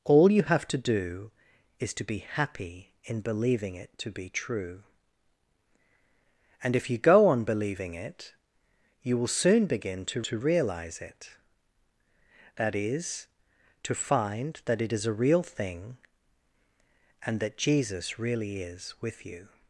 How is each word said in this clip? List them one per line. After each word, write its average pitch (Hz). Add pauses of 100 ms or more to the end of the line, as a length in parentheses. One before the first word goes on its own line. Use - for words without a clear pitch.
All 156
you 208
have 165
to 147
do 101 (480)
is 110
to -
be 107
happy 95 (120)
in 113
believing 107
it -
to -
be 92
true. 95 (1800)
And 123
if 123
you 123
go 190
on 127
believing 101
it, - (680)
you 123
will 120
soon 208
begin 95
to -
to 113
realize 107
it; - (1200)
that 107
is, 117 (560)
to 123
find 117
that 117
it 113
is 104
a 113
real 143
thing, 98 (1300)
and 110
that 107
Jesus 113
really 110
is 87
with -
you. 90 (200)